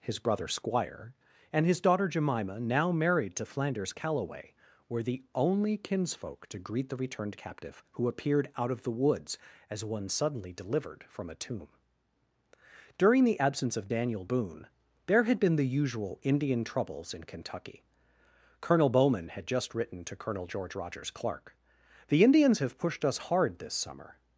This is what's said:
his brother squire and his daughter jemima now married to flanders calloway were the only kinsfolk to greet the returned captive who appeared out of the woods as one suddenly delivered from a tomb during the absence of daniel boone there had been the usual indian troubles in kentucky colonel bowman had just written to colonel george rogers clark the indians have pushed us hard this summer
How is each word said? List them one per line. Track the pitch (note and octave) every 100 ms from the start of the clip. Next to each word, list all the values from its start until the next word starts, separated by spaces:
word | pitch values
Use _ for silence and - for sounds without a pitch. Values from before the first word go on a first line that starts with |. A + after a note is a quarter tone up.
his | - G#2+
brother | A2+ G#2+ E2+
squire | - - A#2 F2+ - A2+ - _ _ _
and | D3+
his | E3 F3
daughter | F#3+ F3+ F#3+
jemima | D#3+ D3 A#2+ G2 G2+
now | A#2 C3 F3
married | E3 E3 F3 G2+
to | -
flanders | A2 - C#3+ A#2 F#2+
calloway | - D#3+ D3 F2 D2 - _ _ _ _
were | A#2+
the | A2+ B2+ _
only | B2+ D3+ G3 G#3 G#3
kinsfolk | - F#3+ F3 - D#2 C#2 -
to | G2+
greet | F#2+ A2+ C3
the | C3
returned | C3 - G#2 G2+
captive | G2+ - D#2 - _
who | - A#2+
appeared | - D3 C#3+ C3+ -
out | A#2+
of | B2
the | -
woods | A2+ C#3 G2 D2 - - - _
as | G#2
one | G#2+ G#2+ G2
suddenly | - D3+ C3+ F2+
delivered | F2+ F#2 C#3+ E2 D2+ -
from | - E2+
a |
tomb | D#2+ - A2 D2 _ _ _ _ _ _ _ _ _ - - - -
during | F#3+ C4
the | B3 G3+
absence | C#3 C3+ B2+ A2+
of | G2
daniel | A2+ B2 A2
boone | F2+ B2+ G2 D#2 - _ _ _ -
there | G#3+
had | A3+ B3
been | F#3 D#3+
the | C3
usual | C3+ C#3+ A#2+ G2+ -
indian | C3+ C#3+ C#3+ A#2+
troubles | A2+ C3 G#2+ D2 -
in | E2
kentucky | D#2+ F2 - F#2 - - _ _ _ _ _ _ _ _
colonel | - E3+ C#3
bowman | B2 C#3 G#2 E2
had | - F2+
just | B2+ -
written | A2+ A2 F2+
to | E2 G2+
colonel | - G2
george | F2+ G2+ F2+
rogers | G2 F2 - -
clark | - A2+ D2+ - _ _ _ _ - -
the | D3
indians | A#3 D#4 C#4+ G#3+
have | C3 -
pushed | E3+ - C#3+
us | - -
hard | F3+ C#3 F2
this | D#2 -
summer | - C#2 - - _